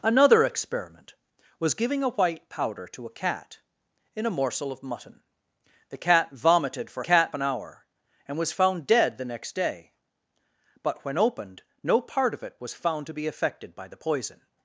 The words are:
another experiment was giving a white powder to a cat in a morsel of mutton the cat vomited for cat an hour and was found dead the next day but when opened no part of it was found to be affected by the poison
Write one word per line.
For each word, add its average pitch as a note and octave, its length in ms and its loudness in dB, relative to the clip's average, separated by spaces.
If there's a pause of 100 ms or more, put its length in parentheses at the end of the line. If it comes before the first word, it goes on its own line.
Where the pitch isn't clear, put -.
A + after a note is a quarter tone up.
another A#3 400 8
experiment F#2 680 -6 (460)
was D#3+ 160 0
giving C4 260 -2
a C4+ 80 0
white F3 400 0
powder G#2+ 380 -4
to A#2+ 180 -14
a - 80 -12
cat C3+ 460 -6 (560)
in A3 100 -4
a A3+ 60 0
morsel C#3 400 -2
of B2+ 100 -10
mutton B2 380 -10 (680)
the C3+ 80 -10
cat E3+ 340 2
vomited C#3 580 2
for B2+ 140 -8
cat E3 340 2
an C#3 80 -4
hour A2 440 -6 (420)
and C#3+ 100 -6
was E3 140 -2
found F#3 340 0
dead E3+ 320 2
the B2+ 80 -6
next A#2+ 300 -10
day B2 360 -4 (920)
but - 200 -4
when C#3+ 140 -4
opened G#2 460 -2 (180)
no F#3+ 180 2
part B3+ 340 -2
of B2 100 -10
it G#2 160 -10
was B2 140 -10
found D#3 340 -4
to D#3 60 -12
be D3+ 120 -6
affected C#3 480 -4
by F#2+ 140 -14
the F#2 100 -18
poison - 480 -4 (180)